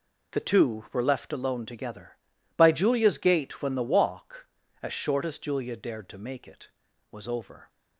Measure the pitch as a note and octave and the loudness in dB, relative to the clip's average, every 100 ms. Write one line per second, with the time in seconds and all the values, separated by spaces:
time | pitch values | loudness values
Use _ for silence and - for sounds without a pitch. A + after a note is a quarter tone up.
0 | _ _ _ A3 - G3+ C#3+ A2 - B2+ | _ _ _ -4 2 4 4 2 -4 -2
1 | B2+ C3+ - C#3 C3 B2 A2+ A#2 B2+ A2 | 0 0 -2 -4 -4 -4 -8 -8 -8 -10
2 | F#2 _ _ _ _ - E3 C#3+ G3+ B3 | -18 _ _ _ _ 6 6 6 2 4
3 | A3 - F3+ F3 C#3 - C#3+ C3 A#2+ F#3 | 2 4 2 2 -2 -6 -4 -2 2 2
4 | A#2 F#2 _ - - _ _ _ - - | 2 -2 _ -20 -20 _ _ _ -6 -4
5 | - C#3 E3 - - C#3 B2 A2+ A#2+ A2 | 0 0 -2 -6 -4 -4 -4 -8 -8 -10
6 | G2 G2+ A2+ C3 - - - _ _ _ | -12 -12 -10 -10 -14 -20 -20 _ _ _
7 | _ G#2+ G#2 A#2+ - D2+ - _ _ | _ -10 -6 -6 -6 -20 -20 _ _